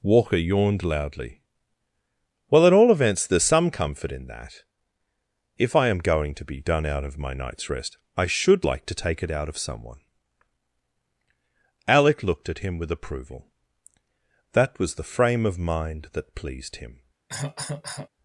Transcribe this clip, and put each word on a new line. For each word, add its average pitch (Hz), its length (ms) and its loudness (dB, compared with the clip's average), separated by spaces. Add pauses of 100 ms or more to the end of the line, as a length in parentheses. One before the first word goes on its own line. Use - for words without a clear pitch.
Walker 104 340 4
yawned 98 440 2
loudly. 73 600 -6 (1040)
'Well, 160 160 8
at 180 80 8
all 226 180 8
events 127 360 2
there's 90 160 4
some 165 280 2
comfort 73 440 -6
in 65 140 -12
that. 58 360 -18 (960)
If - 180 0
I 131 140 6
am 95 100 0
going 78 360 0
to 71 100 -14
be 71 160 -10
done 80 240 -2
out 71 180 -4
of 69 160 -10
my 67 140 -8
night's 65 360 -10
rest, 65 300 -8 (180)
I 90 120 0
should 180 400 2
like 65 220 -2
to - 80 -8
take 85 280 -4
it 82 80 -6
out 76 180 -4
of - 100 -12
someone.' 58 460 -12 (1800)
Alec 147 380 4
looked 90 240 -2
at 82 100 -6
him 92 180 -6
with 82 140 -6
approval. 76 640 -10 (1000)
That - 280 2
was 90 160 -2
the - 140 -12
frame 120 360 2
of 87 120 -2
mind 80 540 -4
that - 220 -10
pleased 65 420 -12
him. 58 280 -18 (1200)